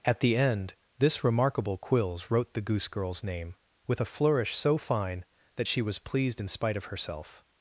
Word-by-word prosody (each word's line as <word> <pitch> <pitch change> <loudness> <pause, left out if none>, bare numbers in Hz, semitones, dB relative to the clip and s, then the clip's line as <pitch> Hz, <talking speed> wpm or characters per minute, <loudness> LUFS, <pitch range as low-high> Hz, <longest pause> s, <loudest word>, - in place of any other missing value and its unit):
At 125 - +2
the 120 -3 +4
end, 115 -8 +1 0.2
this 145 +4 +4
remarkable 120 -5 +2
quills 90 -6 -1
wrote 120 +1 +1
the 115 - -3
goose 105 -1 +1
girl's 90 -3 -5
name 85 -2 -7 0.3
with - - 0
a - - +1
flourish 145 -7 +2
so 150 +1 +4
fine 95 - -3 0.3
that - - -1
she 125 - +2
was 105 -4 -2
pleased 130 -4 -1
in 105 - -5
spite 110 +2 0
of 100 - -7
herself. - - -4
110 Hz, 190 wpm, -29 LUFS, 95-125 Hz, 0.3 s, the